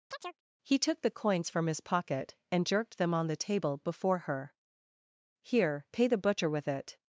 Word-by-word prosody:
He 275 0 +3
took 315 +3 +1
the 235 - +2
coins 190 -6 0
from 165 -1 0
his 155 -2 -1
pocket, 175 -7 -2
and 175 -1 +2
jerked 225 +3 0
them 170 -2 +2
on 165 0 +1
the 155 -1 -2
table 165 -6 -1
before 180 +4 0
her. 145 -3 -6 0.9
"Here, 150 - +1
pay 240 +1 +4
the 240 -3 +3
butcher 195 -5 +2
with 150 -1 -3
it." 135 -1 -5
175 Hz, 175 wpm, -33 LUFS, 150-205 Hz, 0.9 s, pay